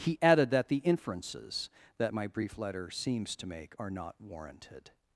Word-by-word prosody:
He 165 -1 -1
added 160 -6 +9
that 130 -1 +3
"the 140 - +3
inferences 150 - -2 0.3
that 115 -2 0
my 105 -2 -3
brief 105 -1 -5
letter 95 -5 -6
seems 105 +3 -3
to - - -10
make 80 -4 -11
are 100 - -7
not 90 -3 -8
warranted." 80 -9 -15
105 Hz, 175 wpm, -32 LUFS, 90-130 Hz, 0.3 s, added